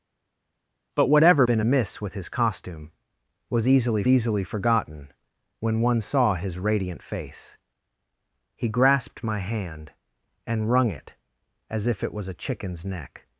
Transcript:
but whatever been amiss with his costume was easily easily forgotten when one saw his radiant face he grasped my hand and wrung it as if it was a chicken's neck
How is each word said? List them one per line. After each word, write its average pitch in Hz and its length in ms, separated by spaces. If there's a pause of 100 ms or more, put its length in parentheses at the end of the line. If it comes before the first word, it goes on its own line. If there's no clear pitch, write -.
(960)
but 139 140
whatever 147 380
been 117 160
amiss 113 440
with 101 120
his 95 140
costume 90 640 (580)
was 117 200
easily 117 380
easily 113 360
forgotten 95 720 (480)
when 110 200
one 117 200
saw 117 340
his 87 240
radiant 95 420
face - 580 (960)
he 120 120
grasped 127 540
my 107 160
hand 90 540 (540)
and 110 220
wrung 123 220
it - 240 (540)
as 110 180
if 117 160
it 117 100
was 101 140
a 92 80
chicken's 90 500
neck 92 420 (140)